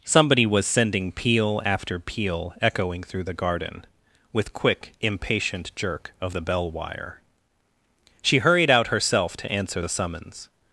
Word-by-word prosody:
Somebody 145 -7 +6
was 105 -2 +2
sending 100 -5 +2
peal 105 +3 +1
after 95 -2 -2
peal 90 -1 -5
echoing 90 -6 0
through 95 +1 -7
the 95 - -7
garden, 85 0 -4 0.5
with - - -2
quick, - - -1
impatient 105 -3 -2
jerk - - -6
of 95 0 -6
the 90 - -4
bell 90 0 -2
wire. 80 +1 -10 1.0
She 140 - +5
hurried 165 0 +5
out 120 -3 +6
herself - - +1
to - - -9
answer 95 -3 -3
the 85 -1 -4
summons. 85 -4 -6
95 Hz, 145 wpm, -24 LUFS, 90-115 Hz, 1.0 s, Somebody